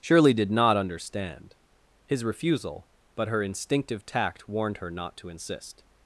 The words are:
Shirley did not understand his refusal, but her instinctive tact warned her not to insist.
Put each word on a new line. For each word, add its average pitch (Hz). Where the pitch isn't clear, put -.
Shirley 156
did 107
not 113
understand 92
his 123
refusal, 113
but 110
her 110
instinctive 107
tact 104
warned 107
her 87
not 87
to 92
insist. -